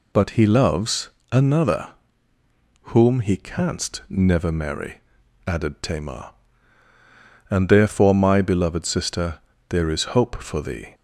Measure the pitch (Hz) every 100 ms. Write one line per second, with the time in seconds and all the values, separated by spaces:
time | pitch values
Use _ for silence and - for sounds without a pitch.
0 | _ 107 98 - 107 117 110 76 107 -
1 | - _ _ 127 139 151 139 - - _
2 | _ _ _ _ _ _ _ _ - 120
3 | 120 131 104 92 - - 175 - - -
4 | - 95 92 87 85 80 76 71 - -
5 | _ _ _ _ - 85 78 73 - 78
6 | 73 60 - _ _ _ _ _ _ _
7 | _ - - _ _ 98 92 101 107 -
8 | 98 98 98 98 95 90 85 82 - 92
9 | - - 85 73 _ _ _ 87 80 78
10 | - 123 117 - - 78 67 57 - _